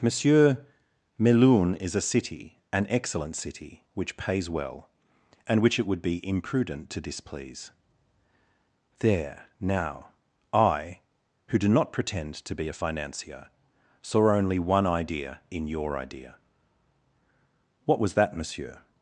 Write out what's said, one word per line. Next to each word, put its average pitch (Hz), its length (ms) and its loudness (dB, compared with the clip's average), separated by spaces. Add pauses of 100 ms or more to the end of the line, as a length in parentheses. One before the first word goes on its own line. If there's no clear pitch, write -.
"Monsieur, 143 600 4 (540)
Melun 117 600 6
is 90 140 -6
a 101 80 0
city, - 640 -4 (100)
an 101 160 0
excellent 90 460 -4
city, - 580 -14
which - 240 -6
pays 95 320 -4
well, 69 400 -8 (560)
and 110 160 2
which 95 160 4
it 82 80 -2
would 92 160 -2
be 87 260 -4
imprudent 95 640 -4
to - 120 -8
displease." 69 680 -12 (1300)
"There, 87 500 -2 (120)
now! 92 500 -4 (420)
I, 87 500 2 (480)
who 113 100 2
do 101 100 4
not 127 240 4
pretend 76 400 -6
to - 220 -10
be 80 120 -6
a 76 60 -8
financier, 73 760 -8 (520)
saw 110 300 4
only 95 260 2
one 95 280 2
idea 78 640 -4
in 80 180 -6
your 76 300 -4
idea." 65 400 -14 (1500)
"What 143 140 2
was 104 140 0
that, 104 240 2
monsieur?" 69 460 -10 (180)